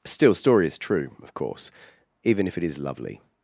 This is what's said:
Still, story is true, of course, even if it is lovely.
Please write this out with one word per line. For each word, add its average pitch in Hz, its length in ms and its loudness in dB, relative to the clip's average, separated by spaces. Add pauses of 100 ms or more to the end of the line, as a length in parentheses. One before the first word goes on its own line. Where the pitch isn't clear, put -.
Still, 131 280 4
story 107 320 4
is 73 120 -4
true, 76 340 -2 (100)
of - 120 -20
course, - 360 -8 (540)
even 101 240 2
if 87 100 -4
it 85 80 -4
is 76 140 -4
lovely. 62 420 -10 (240)